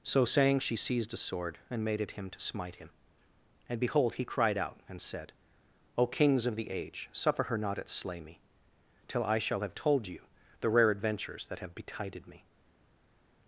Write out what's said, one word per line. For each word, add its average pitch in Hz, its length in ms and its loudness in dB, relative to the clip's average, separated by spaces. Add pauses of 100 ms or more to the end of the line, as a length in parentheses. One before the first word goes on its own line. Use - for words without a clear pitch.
So 131 220 4
saying 139 340 4
she - 160 0
seized 117 380 0
a - 40 -2
sword 87 420 -4 (100)
and 113 140 -2
made 110 180 0
at 101 100 -4
him 95 200 -8
to - 80 -14
smite 90 380 -6
him; 78 120 -16 (800)
and 120 100 -2
behold, 123 360 2
he 127 100 -2
cried 107 320 2
out 82 320 -4
and 87 120 -8
said, 80 320 -6 (640)
"O 123 80 6
Kings 135 400 4
of 113 100 -2
the 107 140 -6
Age, 90 420 -6
suffer - 320 0
her 113 140 -2
not 101 200 -2
at - 100 -8
slay 90 320 -6
me, 80 200 -16 (680)
till 120 160 -2
I 107 140 2
shall 110 220 0
have 98 140 -4
told 135 340 2
you 82 160 -10 (380)
the 117 80 2
rare 113 200 6
adventures 101 580 -2
that 95 120 -8
have 87 140 -10
betided 95 520 -8
me." 85 200 -20 (1000)